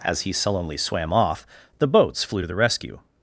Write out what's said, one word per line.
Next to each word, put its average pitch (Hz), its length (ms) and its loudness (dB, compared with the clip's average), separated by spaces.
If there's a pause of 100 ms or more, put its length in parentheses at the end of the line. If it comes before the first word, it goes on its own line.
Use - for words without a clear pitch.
As 87 180 -2
he 98 100 -4
sullenly 87 460 -2
swam 82 360 -4
off, 98 320 2 (340)
the 151 80 2
boats 135 360 4
flew 101 180 -2
to 87 80 -2
the 90 80 -6
rescue. 107 440 0 (240)